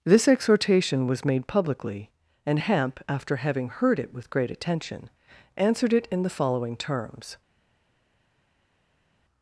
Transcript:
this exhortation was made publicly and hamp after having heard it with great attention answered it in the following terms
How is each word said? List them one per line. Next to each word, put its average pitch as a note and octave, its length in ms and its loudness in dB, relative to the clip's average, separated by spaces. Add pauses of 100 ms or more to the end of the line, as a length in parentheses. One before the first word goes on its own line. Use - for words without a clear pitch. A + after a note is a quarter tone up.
this G3+ 240 6
exhortation G3+ 760 4
was B2+ 180 -2
made C3 220 0
publicly B2 640 -4 (340)
and D3 140 2
hamp D3 500 0
after C#3+ 300 -4
having C3 320 -2
heard A#3+ 320 0
it - 140 -10
with B2 160 -14
great B2+ 200 -2
attention - 600 -6 (480)
answered A3 340 0
it A#3 180 0
in F#3 120 -2
the F#3 80 -2
following B2 480 -2
terms - 580 -8 (2000)